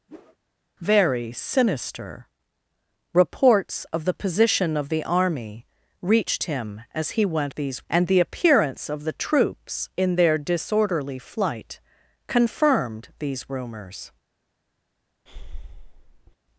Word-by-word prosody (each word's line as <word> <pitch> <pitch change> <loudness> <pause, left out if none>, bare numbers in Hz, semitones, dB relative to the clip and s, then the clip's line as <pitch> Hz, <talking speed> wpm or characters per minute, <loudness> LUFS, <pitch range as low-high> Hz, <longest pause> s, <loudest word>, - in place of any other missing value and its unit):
Very 165 - +2
sinister 205 - -2 0.8
reports 195 - +4
of 165 -1 -3
the 180 - 0
position 190 -4 +2
of 145 -1 -3
the 160 -1 -1
army 145 -12 -2 0.3
reached 220 +4 +2
him 115 - -6
as 155 0 -2
he 215 -3 +1
went 155 -6 -2
these, 140 -3 -5
and 175 +2 +2
the 190 -1 +4
appearance 175 - +2
of 150 0 -5
the 155 0 -3
troops 300 - -1
in 185 -1 +1
their 165 -3 +4
disorderly 170 -3 -1
flight 200 - -5 0.4
confirmed 235 - +1
these 140 -3 -5
rumors. 115 -8 -9
160 Hz, 100 wpm, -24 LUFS, 135-195 Hz, 0.8 s, reports